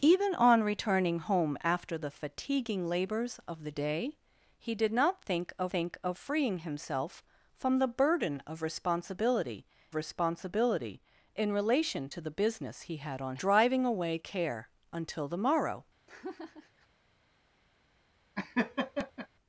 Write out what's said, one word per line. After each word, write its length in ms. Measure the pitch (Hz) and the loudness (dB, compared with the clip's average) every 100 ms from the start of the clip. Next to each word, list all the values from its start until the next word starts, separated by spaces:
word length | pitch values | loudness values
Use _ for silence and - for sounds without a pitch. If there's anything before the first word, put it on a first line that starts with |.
Even 300 | 285 370 403 | 8 6 4
on 300 | 370 240 226 | 4 6 6
returning 560 | 208 208 220 190 180 170 | 4 0 2 4 4 0
home 400 | - 190 156 143 | 2 2 2 0
after 320 | 165 175 - | 0 0 -2
the 140 | 160 151 | -6 -6
fatiguing 800 | - 147 - - 277 240 196 175 | -6 -8 -8 -2 -2 0 -2 0
labors 520 | 175 185 214 240 - - | -2 -2 -2 -4 -8 -10
of 160 | 160 | -8
the 80 | 151 | -8
day 460 | 147 147 156 254 - _ _ _ _ | -4 -2 -2 -4 -8 _ _ _ _
he 160 | - | -6
did 180 | 220 220 | 0 0
not 320 | 226 302 381 | 4 2 0
think 300 | - 175 175 - | -2 -2 -2 -4
of 120 | 185 | -2
think 300 | 180 170 - | 0 -2 -2
of 120 | 185 | -4
freeing 440 | 175 - 302 262 180 | -4 -4 0 0 0
himself 640 | 160 151 - 139 156 - _ _ _ | -4 -6 -4 -2 -2 -8 _ _ _
from 240 | _ 262 262 | _ 0 2
the 80 | 262 | 2
burden 560 | 233 285 330 196 143 | 2 2 2 0 -4
of 160 | - 160 | -8 -6
responsibility 1040 | 160 - 185 170 - 185 226 240 151 104 - _ _ | -6 -4 -2 -2 -4 -2 0 2 -2 -6 -12 _ _
responsibility 1080 | 156 160 - 170 165 185 202 247 196 113 - _ _ _ | -6 -6 -2 0 0 -4 0 2 0 -4 -10 _ _ _
in 180 | - 214 | -4 0
relation 560 | 202 208 277 311 - 135 | 0 2 2 2 -4 -6
to 120 | - | -8
the 120 | 156 | -6
business 500 | 151 214 226 123 - | 0 0 0 -10 -10
he 140 | - 156 | -10 -8
had 260 | 151 135 | -6 -6
on 140 | 131 131 | -6 -2
driving 480 | 190 202 240 262 | 4 6 6 4
away 320 | 254 208 170 165 | 2 0 0 -2
care 520 | - 196 165 113 - _ _ | -4 -2 -2 -2 -8 _ _
until 340 | 165 165 - 143 | -8 -6 -4 -4
the 100 | 175 | -2
morrow. 480 | 233 311 151 101 - _ _ - - - 320 302 _ _ _ _ _ _ _ _ _ _ _ _ _ _ _ _ _ - - 247 - - 262 285 - - - _ | 0 2 0 -4 -12 _ _ -14 -14 -14 -16 -18 _ _ _ _ _ _ _ _ _ _ _ _ _ _ _ _ _ -12 -4 -2 -2 -4 -6 -6 -8 -12 -18 _